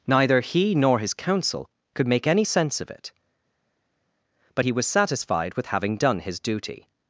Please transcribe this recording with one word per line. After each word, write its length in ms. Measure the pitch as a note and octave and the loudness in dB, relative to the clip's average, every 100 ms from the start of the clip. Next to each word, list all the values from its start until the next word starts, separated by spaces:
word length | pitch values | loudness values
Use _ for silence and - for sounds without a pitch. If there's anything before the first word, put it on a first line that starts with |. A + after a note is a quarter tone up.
| - | 2
Neither 340 | C3 C3 C3 | 2 4 2
he 340 | - E3+ G#3 | 2 0 2
nor 240 | E3 C3+ A#2+ | 4 4 2
his 140 | G#2+ | 0
council 560 | - - F#3+ - C#2 C2 _ _ | -6 -2 -2 -2 -6 -12 _ _
could 140 | - B2 | -2 2
make 180 | B2 | 2
any 180 | D3+ F#3 | 2 0
sense 380 | G#3+ F#3 D#3 - | 2 0 -2 -4
of 100 | - | -10
it, 220 | - - _ _ _ _ _ _ _ _ _ _ _ _ _ _ - | -14 -18 _ _ _ _ _ _ _ _ _ _ _ _ _ _ -2
but 100 | |
he 80 | B2+ | 0
was 160 | A#2+ A#2 | 0 0
satisfied 680 | G3+ G3+ C3 - E2+ F2 | 0 0 -2 -2 -2 -2
with 120 | - - | -6 -4
having 300 | G2 G2+ G#2+ | -2 -2 0
done 220 | C#3 G2 | 0 0
his 200 | G2 F2 | -6 -8
duty. 480 | - G#2+ - - _ _ | -4 -4 -6 -14 _ _